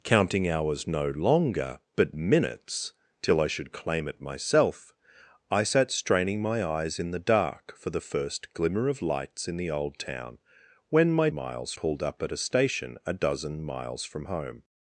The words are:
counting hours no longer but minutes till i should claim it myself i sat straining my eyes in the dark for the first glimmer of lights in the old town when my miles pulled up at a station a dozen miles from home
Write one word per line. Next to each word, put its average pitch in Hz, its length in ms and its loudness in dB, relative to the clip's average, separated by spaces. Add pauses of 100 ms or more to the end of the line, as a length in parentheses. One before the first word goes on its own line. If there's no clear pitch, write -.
counting 98 440 4
hours 78 400 0
no 76 220 0
longer 80 680 0 (160)
but 82 180 2
minutes 82 800 0 (280)
till 85 180 4
i 78 80 4
should 71 240 -6
claim 82 360 -4
it 71 120 -8
myself 71 720 0 (560)
i 104 140 2
sat 131 280 2
straining 98 500 2
my 110 220 0
eyes 80 360 -2
in 87 120 -2
the 87 80 -4
dark 92 560 2
for - 140 -8
the 80 120 -2
first - 520 -4
glimmer 90 340 0
of 139 140 -4
lights 71 460 -4
in 85 100 -4
the 87 140 -2
old 73 280 -4
town 62 400 -8 (500)
when 165 220 6
my 160 200 4
miles 64 420 -6
pulled 78 300 -2
up 73 200 -4
at 76 100 -4
a - 40 -4
station 127 680 0
a 87 60 -2
dozen 76 500 -2
miles 64 420 -8
from 73 220 -10
home 69 360 -6 (180)